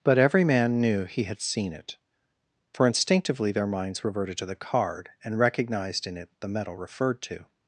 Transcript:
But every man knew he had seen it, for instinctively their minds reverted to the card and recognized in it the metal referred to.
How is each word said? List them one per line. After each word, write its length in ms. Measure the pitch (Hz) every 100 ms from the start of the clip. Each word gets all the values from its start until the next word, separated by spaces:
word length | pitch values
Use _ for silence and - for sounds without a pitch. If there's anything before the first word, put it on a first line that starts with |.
But 140 | - 131
every 260 | 139 190
man 380 | 175 127 120 120
knew 240 | 117 101
he 180 | 92 -
had 160 | 95 107
seen 340 | - - 98
it, 240 | 78 - - _ _ _ _ _ _ _
for 140 | - 127
instinctively 640 | 117 - 185 - 131 104
their 160 | 104 101
minds 360 | 98 95 92
reverted 340 | 110 101 95 92
to 80 | 95
the 80 |
card 540 | 95 - 127 95 85 - _
and 140 | 113 110
recognized 720 | 120 - 117 110 95 - 95
in 100 | 87
it 120 | 87 _
the 80 | 101
metal 280 | 104 95
referred 480 | 90 90 - 131 120
to. 240 | - 87 - _